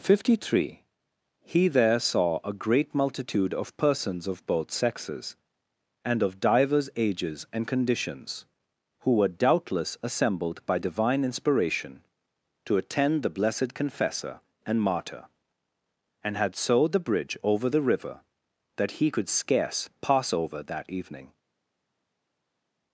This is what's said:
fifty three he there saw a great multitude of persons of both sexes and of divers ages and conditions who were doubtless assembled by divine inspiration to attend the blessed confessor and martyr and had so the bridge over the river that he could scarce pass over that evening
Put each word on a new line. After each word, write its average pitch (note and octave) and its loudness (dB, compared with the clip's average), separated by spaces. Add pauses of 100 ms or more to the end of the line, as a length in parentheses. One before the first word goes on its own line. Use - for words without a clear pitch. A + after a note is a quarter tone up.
fifty G#3+ 4
three - 0 (600)
he F3+ 2
there A#2+ 6
saw F2 2
a G#2 -4
great A2+ 0
multitude B2 -2
of - -6
persons G#2+ 0
of F#2+ -6
both E2 -2
sexes - -4 (680)
and A#2+ 0
of F#2+ -2
divers C3+ 4
ages F2+ -2
and A2+ -4
conditions A#2+ -2 (540)
who B2+ 2
were G2+ 6
doubtless G2 0
assembled E2+ -2
by F#2 0
divine A2 0
inspiration F#2 -2 (580)
to G#2 2
attend C#3+ 0
the A2 0
blessed A2 -2
confessor F2+ -4 (260)
and A2+ 0
martyr F2 -2 (960)
and G#2 -6
had G2+ -2
so B2+ 2
the F3 0
bridge F#2 -2
over G#2+ 0
the D3+ 2
river F#2+ -2 (560)
that - -2
he D#3 2
could G#2 -2
scarce - -2 (100)
pass C3+ 0
over D#2+ -2
that D#2 -10
evening C#2 -10 (1600)